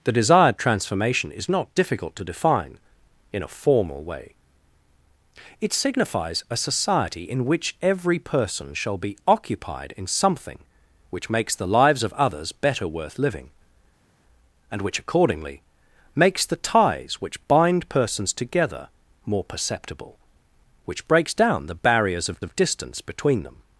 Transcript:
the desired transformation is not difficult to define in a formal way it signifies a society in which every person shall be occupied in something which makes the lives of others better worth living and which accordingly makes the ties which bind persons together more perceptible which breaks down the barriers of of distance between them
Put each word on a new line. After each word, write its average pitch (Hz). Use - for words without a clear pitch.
the -
desired 120
transformation 107
is -
not 180
difficult 117
to -
define 90
in 98
a 69
formal 90
way 80
it 214
signifies 104
a 117
society 123
in 127
which 160
every 175
person 107
shall 101
be 101
occupied 82
in 95
something -
which -
makes -
the 95
lives 127
of 113
others 95
better 131
worth 80
living 98
and 104
which 95
accordingly 80
makes 185
the -
ties 107
which -
bind 170
persons 110
together 120
more 104
perceptible -
which -
breaks 160
down 135
the 85
barriers 101
of 90
of 87
distance -
between 127
them 65